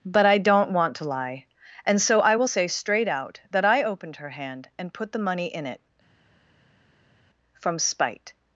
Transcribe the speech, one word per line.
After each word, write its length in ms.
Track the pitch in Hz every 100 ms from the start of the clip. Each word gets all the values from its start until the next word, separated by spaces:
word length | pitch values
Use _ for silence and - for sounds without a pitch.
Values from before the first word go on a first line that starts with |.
But 220 | 185 208
I 140 | 202 202
don't 340 | 190 202 -
want 220 | 180 165
to 120 | - 151
lie, 380 | 131 127 135 _ _ - -
and 160 | - 202
so 200 | - 220
I 140 | 208
will 140 | 226
say 220 | 254 208 175
straight 420 | - - 208 214
out 320 | 139 135 - _
that 160 | 196
I 180 | 202 254
opened 340 | 220 190 165 147
her 120 | 147
hand 400 | 139 135 131 131 -
and 160 | 180
put 180 | - 214
the 160 | 226 202
money 200 | 180 175
in 180 | 165
it... 160 | 139 - _ _ _ _ _ _ _ _ _ _ _ _ _ _ _ _ _
from 280 | _ 180 165
spite. 520 | - - 131 - - _ _